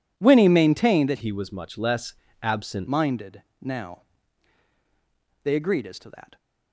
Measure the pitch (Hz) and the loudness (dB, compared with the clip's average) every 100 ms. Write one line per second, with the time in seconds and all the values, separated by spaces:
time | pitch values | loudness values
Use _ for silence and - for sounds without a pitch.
0 | _ _ 208 269 196 175 156 147 233 180 | _ _ 6 8 8 6 4 2 2 2
1 | 139 135 110 101 95 95 82 - 113 120 | 0 -4 -6 -8 -8 -10 -12 -6 -4 -4
2 | - _ _ _ 113 110 - 101 92 143 | -8 _ _ _ -6 -6 -6 -10 -4 -4
3 | 151 120 98 101 _ _ 135 127 92 87 | -4 -6 -10 -20 _ _ -10 -10 -12 -18
4 | _ _ _ _ _ _ _ _ _ _ | _ _ _ _ _ _ _ _ _ _
5 | _ _ _ _ 143 147 160 175 101 90 | _ _ _ _ -4 -4 -2 -4 -6 -18
6 | - - - _ _ _ _ | -20 -20 -20 _ _ _ _